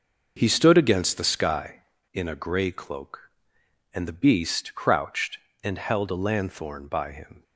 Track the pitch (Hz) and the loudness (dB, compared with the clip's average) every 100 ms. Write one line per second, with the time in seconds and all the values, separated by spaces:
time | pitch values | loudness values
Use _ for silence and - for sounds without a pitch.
0 | _ _ _ - 113 - 160 175 120 95 | _ _ _ 0 0 6 8 8 6 2
1 | - - - - 87 76 - - _ _ | 2 -2 -2 0 0 -2 -6 -18 _ _
2 | _ 95 85 76 85 90 95 - - 69 | _ -6 -6 -8 -4 -2 -2 -6 -12 -12
3 | 69 - - _ _ _ _ _ _ 90 | -12 -18 -20 _ _ _ _ _ _ -8
4 | 87 85 139 98 82 - - - - 80 | -8 2 4 4 0 -6 -8 -4 0 2
5 | 71 - - - _ _ 104 92 - 107 | 0 -6 -8 -10 _ _ -6 -6 -2 -2
6 | 101 90 98 107 95 - 78 71 71 80 | -2 -4 -2 -2 -4 -8 -10 -10 -6 -6
7 | 71 73 - 58 _ | -6 -12 -18 -20 _